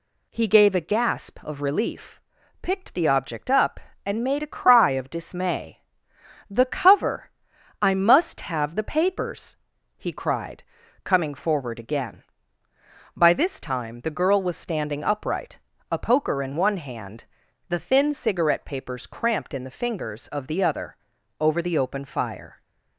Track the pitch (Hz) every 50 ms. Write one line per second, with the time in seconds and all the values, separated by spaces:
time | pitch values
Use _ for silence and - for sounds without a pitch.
0 | _ _ _ _ _ _ _ - 226 196 220 208 208 202 185 180 156 - 202 220
1 | 240 208 135 131 - - _ - - - 147 139 143 139 143 185 240 175 95 -
2 | - - - - _ _ _ _ _ _ _ _ - - - - - - - 190
3 | 165 147 135 135 131 - 117 110 _ - 269 269 175 135 _ - - - - _
4 | _ 202 202 226 240 262 277 294 302 302 - - - 247 247 240 196 147 135 131
5 | 131 - - 170 - - - 180 185 185 151 104 76 80 - _ _ _ _ _
6 | _ _ _ _ - - - - - _ 196 233 254 254 - - - 359 403 349
7 | 208 143 98 - - _ _ _ _ _ _ _ _ _ _ _ - 196 190 190
8 | 190 214 247 311 339 - - - - - 175 156 147 147 165 196 214 - - 302
9 | 339 370 381 - 135 101 - - - - - _ _ _ _ _ _ _ _ _
10 | - 180 - - - 156 135 117 98 82 - - - _ _ _ _ _ _ _
11 | _ - 196 180 165 147 139 - - 170 156 143 127 120 113 113 113 - 147 139
12 | 123 104 101 85 _ _ _ _ _ _ _ _ _ _ _ _ _ _ - -
13 | - - _ - 175 170 175 190 311 381 - - - 156 131 127 117 113 117 120
14 | - 160 151 - 180 190 202 202 190 180 170 - - - 165 151 151 147 147 147
15 | - - - - - 135 104 69 55 _ - - _ _ _ _ _ _ 170 160
16 | - - 240 285 - 202 147 139 135 135 135 156 185 208 208 180 143 139 120 113
17 | 101 98 104 - - _ _ _ _ _ _ _ _ _ 175 165 - - 262 269
18 | 285 294 294 - - 226 185 180 165 151 139 - _ - 143 131 _ - 127 123
19 | - - - - - 233 226 156 131 - - 127 127 131 - - 240 240 226 165
20 | 123 110 104 107 - - - 147 135 135 151 185 190 165 123 101 90 - - _
21 | _ _ _ _ _ _ _ _ 156 156 151 170 165 180 170 151 131 127 - 139
22 | 139 - - 151 123 117 101 104 - - - _ _ _ _ _ _ _ _